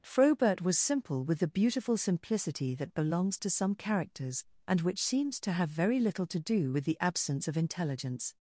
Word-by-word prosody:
Frobert 255 -8 +4
was 180 -1 +3
simple 205 - +1
with 160 +2 -1
the 180 - +2
beautiful 230 - +1
simplicity 170 - -1
that 180 - -8
belongs 170 +5 0
to 200 - -3
some 195 +2 +1
characters, 155 -11 -3 0.2
and 185 -1 +2
which 180 +3 -1
seems 275 +1 +1
to 195 - -2
have 175 -2 0
very 180 +12 +1
little 195 -6 0
to 175 - -3
do 165 -4 0
with 140 +1 -1
the 160 0 -1
absence 165 -5 0
of 160 - -3
intelligence. 145 -7 -3
180 Hz, 180 wpm, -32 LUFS, 155-210 Hz, 0.2 s, Frobert